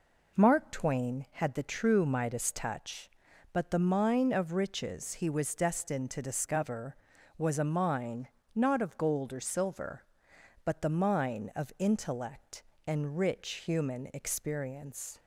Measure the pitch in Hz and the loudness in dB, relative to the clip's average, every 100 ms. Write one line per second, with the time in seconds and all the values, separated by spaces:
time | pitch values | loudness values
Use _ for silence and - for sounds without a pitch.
0 | _ _ _ - 214 302 - - 160 131 | _ _ _ 6 8 8 2 -2 0 2
1 | 123 127 135 - 156 139 139 - 226 214 | 0 -4 -8 -2 -2 -2 -6 0 4 6
2 | 156 127 120 117 - - 117 - - - | 4 2 0 -2 -4 -4 -4 -6 -10 -14
3 | - _ _ - - 180 170 175 180 190 | -16 _ _ -20 -4 -4 0 2 4 4
4 | 214 240 262 190 165 175 196 - 123 90 | 4 4 4 2 0 0 -2 -4 -6 -6
5 | - - 170 147 147 - 170 - - 139 | -10 -2 0 0 -2 0 0 0 -4 -4
6 | 131 - 131 - - 156 - 117 123 - | -4 -6 -6 -4 0 0 0 -6 -8 -14
7 | _ - - - 160 147 151 170 185 135 | _ -20 -20 -2 0 2 2 2 2 0
8 | 120 117 127 _ _ 220 254 277 196 - | -2 -6 -10 _ _ 0 2 2 -2 0
9 | 156 147 131 131 - - 190 - - - | 0 2 -2 -6 -4 -2 -2 -4 -8 -10
10 | _ _ _ - - - - 151 151 160 | _ _ _ -20 -20 -8 -6 -2 0 2
11 | 196 190 131 110 104 - 143 - 190 214 | 2 2 0 -2 -6 -6 -8 0 2 2
12 | - 123 120 139 _ - - _ - 151 | 0 -6 -6 -10 _ -20 -20 _ -4 -2
13 | 147 151 185 - - - - 165 139 123 | -2 0 0 0 -8 -8 -2 0 0 -4
14 | 139 143 - - 151 147 135 139 147 - | -8 -10 -6 -4 -4 -4 -4 -8 -12 -12
15 | - - | -14 -14